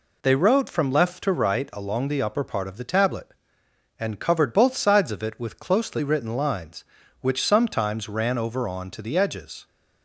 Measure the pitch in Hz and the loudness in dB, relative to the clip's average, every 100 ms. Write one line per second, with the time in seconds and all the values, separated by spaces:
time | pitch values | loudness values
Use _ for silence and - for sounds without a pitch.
0 | _ _ 135 135 185 277 - - 139 139 | _ _ 2 4 4 4 2 -2 2 2
1 | 175 - - 160 104 104 143 104 101 110 | 2 0 -2 0 0 0 -4 -8 -4 -2
2 | 139 143 110 - 135 101 95 98 123 185 | -2 -2 -2 -4 -4 -4 -6 -8 -2 2
3 | 196 104 - _ _ _ _ _ _ _ | 2 0 -10 _ _ _ _ _ _ _
4 | 113 104 - 165 135 - 254 - 208 208 | -6 -2 0 2 2 4 2 2 2 2
5 | 151 95 110 - 117 - - 196 - - | 2 -4 -6 -6 -8 -8 -2 0 0 -4
6 | 143 151 117 117 147 101 80 - _ _ | -2 -2 -2 -2 -2 -4 -6 -18 _ _
7 | _ _ 127 131 - 214 240 - 107 107 | _ _ -2 -2 2 4 4 0 0 -2
8 | 104 104 113 127 113 120 110 92 92 - | -4 -2 0 0 -2 -2 -2 -4 -8 -8
9 | 104 160 196 107 78 - - _ _ _ | -4 0 0 -2 -12 -18 -20 _ _ _